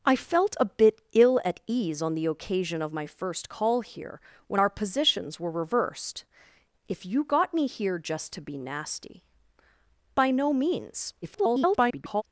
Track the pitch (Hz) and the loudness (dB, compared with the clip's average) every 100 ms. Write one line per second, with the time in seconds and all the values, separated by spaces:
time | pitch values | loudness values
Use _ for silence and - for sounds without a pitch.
0 | - 262 - 339 403 - 208 - 220 - | 2 2 2 2 2 0 -2 6 6 6
1 | _ 220 240 254 180 - - 247 180 151 | _ 6 6 6 0 -4 -4 -2 -2 -2
2 | 160 160 160 156 - 190 170 165 156 156 | -2 0 -2 -2 -2 -2 -2 -4 -4 -6
3 | 147 - 185 165 - - 220 240 208 - | -8 -8 -6 -6 -10 -2 0 0 -4 -12
4 | - - - - _ 196 202 - 208 220 | -14 -16 -20 -20 _ 0 0 0 -4 2
5 | 302 - 175 - 170 165 160 240 - - | 2 0 -6 -6 -6 -4 0 0 0 -4
6 | - - - _ - _ _ _ _ 185 | -12 -12 -18 _ -20 _ _ _ _ -8
7 | 180 247 294 285 359 330 277 - 196 180 | -2 -2 2 2 2 0 -2 -2 -2 -2
8 | 160 156 - - 143 143 131 147 156 - | -4 -6 -6 -12 -10 -10 -8 -8 -8 -10
9 | - 180 _ _ _ _ _ _ _ _ | -12 -20 _ _ _ _ _ _ _ _
10 | _ - 262 262 285 269 302 294 107 - | _ 0 2 2 2 2 0 -2 -6 -12
11 | - _ - - 381 247 339 403 240 147 | -12 _ -16 -2 0 2 2 2 2 0
12 | - 208 - | -6 -6 -4